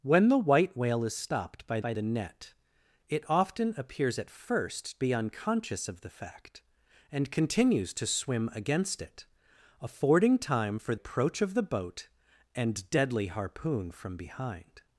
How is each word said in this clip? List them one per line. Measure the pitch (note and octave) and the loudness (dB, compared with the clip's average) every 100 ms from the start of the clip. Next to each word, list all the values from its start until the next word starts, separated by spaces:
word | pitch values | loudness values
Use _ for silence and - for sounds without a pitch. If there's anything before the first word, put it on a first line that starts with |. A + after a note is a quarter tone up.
When | C3 E3+ A3 | 6 6 8
the | C4+ | 6
white | E3+ C#3 F3+ | 6 6 6
whale | A#2+ B2 A#2+ | 0 0 2
is | A2+ | 0
stopped | - - C3+ F2 - - | -4 -4 -2 -4 -12 -4
by | A2+ | -4
by | A#2 | -2
the | G#2+ | -4
net | G#2+ A#2 F#2+ _ - _ _ _ _ _ _ | -2 -2 -4 _ -20 _ _ _ _ _ _
it | D3 - | -6 0
often | E3 F#3+ - A3+ A3 | 2 2 0 -4 -4
appears | B2+ - C3+ A2+ | -10 -2 -2 -2
at | - | -8
first | - - A#3 F2+ - - - | -14 -2 -2 -2 -8 -14 -4
be | C3 | -2
unconscious | A#2+ A2 - - A3+ - G2+ - | 0 -2 -4 -2 -2 -4 -8 -8
of | F2+ | -10
the | F#2+ | -16
fact, | - F#2+ - - - _ _ _ _ _ | -14 -16 -16 -20 -20 _ _ _ _ _
and | C#3+ C#3 | -4 -2
continues | - D#3 - B3+ D#3+ F2+ | 0 0 4 4 2 -2
to | - A2+ | -6 -4
swim | - - A#2+ A2+ A2+ | -4 -2 -2 -2 -4
against | G#2 D3+ F#3+ - | -2 -2 -2 -6
it, | E2 - - _ _ _ _ _ | -10 -16 -20 _ _ _ _ _
affording | B2+ - C#3 E3 A3+ B3+ | -14 -2 4 6 6 4
time | - B2+ G#2+ G#2+ | 2 0 0 -4
for | - | -4
approach | A2 - - C#3+ - | -6 -4 0 0 0
of | G3 | -2
the | G#3 | -2
boat | G3+ G#2+ F2+ - - _ _ _ _ - | -2 -4 -4 -12 -18 _ _ _ _ -4
and | A#2 G2+ F#2 | -2 -2 -2
deadly | D3+ C3+ A#2 G2 | 0 2 0 -2
harpoon | G#2+ F#2+ - D#3+ B2+ F2+ | -4 -8 -6 -4 -4 -4
from | - G2 F2+ | -10 -12 -10
behind. | E2+ - C3 F2 - - _ | -12 -8 -8 -8 -14 -20 _